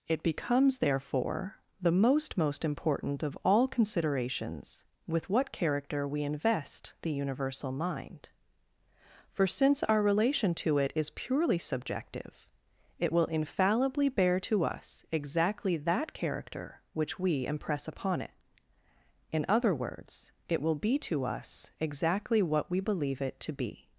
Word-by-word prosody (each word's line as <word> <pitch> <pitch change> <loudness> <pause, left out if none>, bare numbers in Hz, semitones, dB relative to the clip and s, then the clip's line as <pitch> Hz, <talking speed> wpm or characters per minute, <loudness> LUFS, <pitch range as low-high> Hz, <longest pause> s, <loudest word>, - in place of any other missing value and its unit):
It 160 -1 -1
becomes, 255 - +3
therefore, 135 +7 -1 0.2
the 175 -2 +4
most 245 - +4
most 150 -3 +1
important 145 -1 -1
of 145 -2 -3
all 215 +7 +6
considerations 150 - -1 0.2
with 165 +3 -2
what 250 +7 +2
character 145 -4 -1
we 150 +1 -2
invest 150 +5 -1
the 165 - -2
Universal 135 -1 -2
Mind; 165 +7 -5 1.0
for 195 - +3
since 270 +9 +4
our 215 -1 +4
relation 210 - +3
to 150 -3 +2
it 140 -1 +1
is 155 -1 +1
purely 265 - +1
subjective 130 -6 -5 0.5
it - - 0
will 170 -1 +4
infallibly 215 - +2
bear 185 -7 +3
to 195 -2 +1
us - - -5
exactly 165 +5 0
that 170 - -1
character - - -6
which 155 +3 -2
we 160 -9 +1
impress 150 0 -3
upon 185 +2 -2
it; - - -9 1.0
in 155 -1 0
other 220 - +4
words 125 -2 -6 0.2
it - - 0
will 160 0 +1
be 225 - +1
to 150 - -1
us - - -5
exactly 170 - +1
what 155 -1 0
we 185 - +2
believe 155 - -1
it 135 -1 -3
to 155 - -1
be. 130 -6 -6
165 Hz, 140 wpm, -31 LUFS, 145-210 Hz, 1.0 s, all